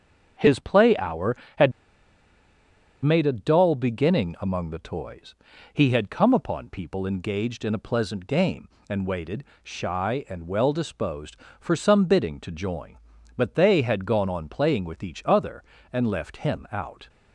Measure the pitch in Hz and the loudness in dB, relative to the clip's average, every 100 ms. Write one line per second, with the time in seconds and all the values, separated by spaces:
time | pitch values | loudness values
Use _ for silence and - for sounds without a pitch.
0 | _ _ _ - 165 135 - 190 233 - | _ _ _ 2 4 4 4 6 6 4
1 | 92 82 95 - - - 143 - _ _ | -2 -2 -2 -2 -10 2 2 2 _ _
2 | _ _ _ _ _ _ _ _ _ _ | _ _ _ _ _ _ _ _ _ _
3 | 143 165 147 120 - 160 185 139 123 110 | 2 4 2 0 2 4 4 2 -2 2
4 | 147 180 87 82 95 92 82 80 - 85 | 2 2 0 -4 -4 -2 -4 -8 -8 -8
5 | 62 - - _ _ - - - 139 120 | -8 -14 -20 _ _ -20 -8 2 4 4
6 | 104 - 214 240 - 80 62 - 80 95 | -2 2 4 4 0 -8 -8 -10 -8 -4
7 | 95 98 104 101 120 117 110 104 - 117 | -2 -2 -2 -2 -4 -4 -4 -4 -2 -2
8 | 104 104 92 143 180 80 - _ _ 101 | -2 -6 -2 0 0 -2 -14 _ _ -4
9 | 95 90 80 113 - _ - - 98 92 | -2 -4 -6 -8 -10 _ -18 -8 -4 -2
10 | 98 135 - 90 85 98 135 151 156 - | -2 -4 -6 -12 -4 0 0 0 -8 -6
11 | 98 73 78 - - - - 165 - 208 | -6 -6 -12 -20 -20 -14 -4 0 4 4
12 | 175 190 90 71 - 80 98 82 - - | 4 2 0 -8 -12 -8 -6 -6 -10 -20
13 | - - - - 123 - 196 180 123 104 | -20 -20 -16 -4 -2 2 4 4 0 -2
14 | 95 110 95 90 78 - 151 123 85 82 | 0 0 0 -4 -8 -2 0 0 -4 -8
15 | 95 73 131 202 139 - _ - _ 123 | -10 -8 0 0 0 -12 _ -20 _ -2
16 | 120 92 - - 151 95 69 101 85 - | -2 -2 -6 -6 -6 -4 -8 -8 -8 -14
17 | - _ _ | -20 _ _